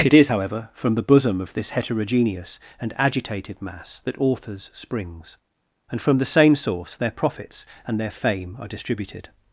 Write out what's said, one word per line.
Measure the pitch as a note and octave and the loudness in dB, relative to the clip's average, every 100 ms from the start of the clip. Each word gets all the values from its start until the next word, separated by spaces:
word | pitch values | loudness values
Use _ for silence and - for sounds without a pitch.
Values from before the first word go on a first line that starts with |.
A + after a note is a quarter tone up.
It | C#3 | 8
is, | D3 C#3+ | 8 8
however, | A2 F#2+ G#2+ A2+ | 4 0 -6 -10
from | - B2 | -2 0
the | A2 | 0
bosom | G#2+ C#3 C3 F#2+ | 6 6 6 -2
of | F#2 | -4
this | - G#2+ | -8 -4
heterogeneous | - - A2+ G#2 B2 A#2 F#2 G2+ - - - | -4 -4 -4 0 2 2 0 -10 -16 -18 -10
and | A#2+ - | -8 -2
agitated | C3+ C3 - G#2 - G2 | -2 -2 -6 -10 -10 -10
mass | G2 F2 - - | -12 -12 -16 -10
that | - - | -10 -2
authors | C3+ B2 - G2 - | 0 0 -6 -12 -14
springs; | - - A#2+ F2+ E2 - - _ _ _ _ _ | -18 -8 -8 -6 -12 -18 -20 _ _ _ _ _
and | A#2+ | -2
from | - C3+ | 2 2
the | |
same | C3 E3 D#3 | 2 6 6
source | C#3+ - F2+ F2 | 4 0 -6 -8
their | - A#2+ | -6 -6
profits | - D3+ - - - - - | -2 -4 -4 -16 -16 -18 -16
and | - A2 | -6 -4
their | A2 | -4
fame | - B2 F#2+ F2+ A2+ | -2 -2 -2 -8 -12
are | A2 | -12
distributed. | G#2 - G#2+ G2 F#2+ - _ _ | -10 -6 -6 -6 -12 -18 _ _